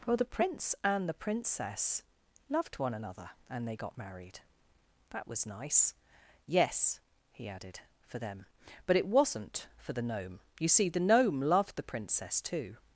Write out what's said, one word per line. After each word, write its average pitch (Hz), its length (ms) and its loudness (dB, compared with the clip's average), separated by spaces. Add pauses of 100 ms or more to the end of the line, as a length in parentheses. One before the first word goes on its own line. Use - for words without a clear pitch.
Well, 233 120 2
the 240 80 4
prince - 480 -2 (100)
and 196 240 2
the 165 60 -2
princess - 880 -4 (480)
loved 311 300 -2
one 127 140 0
another, 104 360 -8 (200)
and 120 180 -4
they 113 80 -4
got - 220 -8
married." 92 420 -10 (720)
"That - 160 -8
was - 180 -6
nice." - 480 2 (540)
"Yes," - 520 2 (320)
he 117 160 -10
added; 95 340 -12 (260)
"for 120 120 -8
them. 101 260 -8 (400)
But 180 100 6
it 180 100 4
wasn't 220 600 2 (100)
for - 160 -8
the 120 80 -2
gnome. 101 380 -4 (200)
You 160 80 0
see, 185 220 6
the 175 100 0
gnome 196 420 6
loved 170 340 4
the - 80 -6
princess, - 580 -4
too." 117 360 -6 (180)